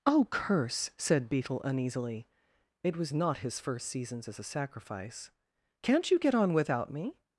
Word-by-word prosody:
"Oh, 280 Hz, -3 st, +7 dB
curse!" 155 Hz, -, +1 dB
said 140 Hz, -8 st, +3 dB
Beetle 130 Hz, -1 st, -1 dB
uneasily. 125 Hz, -4 st, -3 dB, 0.6 s
It 180 Hz, -1 st, 0 dB
was 165 Hz, -4 st, -3 dB
not 155 Hz, -1 st, +1 dB
his 125 Hz, -3 st, -4 dB
first 125 Hz, -3 st, -4 dB
seasons 120 Hz, -3 st, -6 dB
as 105 Hz, -, -11 dB
a 105 Hz, -, -10 dB
sacrifice. 140 Hz, +6 st, -7 dB, 0.5 s
"Can't 315 Hz, +8 st, +4 dB
you 365 Hz, -, +8 dB
get 290 Hz, -6 st, +4 dB
on 205 Hz, -6 st, +5 dB
without 150 Hz, -4 st, +1 dB
me?" 235 Hz, -, -7 dB
140 Hz, 160 wpm, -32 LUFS, 125-180 Hz, 0.6 s, you